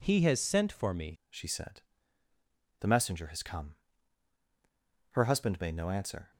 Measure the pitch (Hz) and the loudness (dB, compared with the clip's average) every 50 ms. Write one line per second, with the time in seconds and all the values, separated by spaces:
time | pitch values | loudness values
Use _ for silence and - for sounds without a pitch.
0 | - - 202 196 165 165 135 120 - - - 202 208 202 - - - 101 90 85 | 2 4 4 6 6 4 4 2 0 2 2 2 2 2 -2 -2 -2 -2 -2 -2
1 | 80 76 82 - _ _ - - - 80 - - - - - - _ _ _ _ | -4 -6 -8 -12 _ _ -16 -12 -8 -8 -6 -8 -8 -12 -14 -20 _ _ _ _
2 | _ _ _ _ _ _ _ _ _ _ _ _ _ _ _ _ - 101 113 120 | _ _ _ _ _ _ _ _ _ _ _ _ _ _ _ _ 4 4 4 4
3 | - - 92 80 82 76 82 - - - - 82 76 73 76 _ _ _ _ _ | 4 0 -4 -8 -8 -10 -10 -10 -8 -8 -8 -8 -8 -10 -14 _ _ _ _ _
4 | _ _ _ _ _ _ _ _ _ _ _ _ _ _ _ _ _ _ _ _ | _ _ _ _ _ _ _ _ _ _ _ _ _ _ _ _ _ _ _ _
5 | _ _ _ 127 117 117 139 - - 117 95 85 90 82 80 82 82 87 95 101 | _ _ _ 0 2 2 2 0 0 -2 -2 -2 -4 -4 -4 -4 -2 -2 -2 -2
6 | 95 - - - - _ _ | -4 -6 -10 -12 -16 _ _